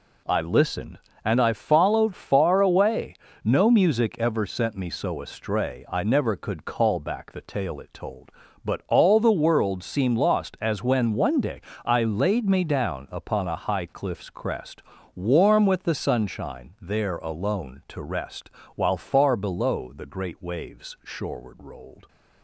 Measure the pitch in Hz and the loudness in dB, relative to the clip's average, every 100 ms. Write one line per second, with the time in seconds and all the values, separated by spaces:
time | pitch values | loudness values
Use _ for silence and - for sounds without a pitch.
0 | _ _ - 87 82 110 156 - - - | _ _ -2 -2 2 2 2 -2 -10 -14
1 | _ _ 107 120 117 110 - 151 190 220 | _ _ 0 2 2 0 2 4 4 4
2 | 220 180 - 139 160 190 196 180 208 214 | 0 -2 2 4 4 4 4 4 2 0
3 | 113 - - - 110 135 220 226 185 117 | -6 -14 -20 -6 2 4 6 6 4 4
4 | 113 - 117 113 101 - 113 98 90 - | 0 0 -2 0 -4 -2 -2 -2 -6 -4
5 | 95 78 69 - - 107 82 64 - 90 | -4 -4 -8 -12 -2 -2 -2 -6 -6 -2
6 | 101 139 123 98 - 85 - - 113 87 | 2 2 2 -2 -4 -6 -8 0 0 0
7 | 78 67 - 90 - 104 95 73 67 - | -4 -8 -10 -14 -8 -6 -6 -8 -12 -12
8 | 69 65 - - - _ - 92 _ 120 | -12 -12 -20 -20 -20 _ -4 -4 _ 4
9 | 170 214 226 196 156 156 101 95 - 147 | 6 4 4 4 2 2 0 -2 -4 0
10 | 127 117 160 127 - - 110 101 117 131 | 2 2 2 0 -4 -6 -4 -2 0 0
11 | 117 107 202 320 107 - - - - 120 | 2 2 2 2 -2 -6 -14 -10 0 2
12 | 113 101 151 226 214 190 165 139 107 67 | 2 0 2 2 2 0 2 0 -2 -4
13 | 69 90 - 107 92 80 - 98 87 - | -8 -10 -4 -2 -2 -4 -2 -2 -4 -6
14 | 98 87 - - 98 73 - - _ - | -6 -6 -10 -10 -6 -6 -8 -20 _ -20
15 | - - 98 147 202 214 202 185 - 156 | -18 -6 2 4 4 4 2 2 -2 -2
16 | - 120 104 - 80 64 65 - 85 107 | 0 0 0 -4 -8 -10 -16 -16 -6 -4
17 | 101 87 82 80 98 104 67 67 - - | -2 -4 -6 -4 -2 -4 -6 -14 -14 -10
18 | 76 90 - - - - - - 92 92 | -6 -6 -6 -14 -18 -20 -18 -2 0 0
19 | - 135 143 120 98 90 127 98 64 71 | 2 2 4 2 -2 -2 -2 -2 -6 -12
20 | 73 90 92 - 87 87 67 - - - | -10 -6 -6 -6 -6 -6 -8 -12 -18 -18
21 | - - 90 65 62 - 69 64 65 - | -14 -8 -6 -8 -12 -18 -16 -16 -16 -20
22 | - _ _ _ | -20 _ _ _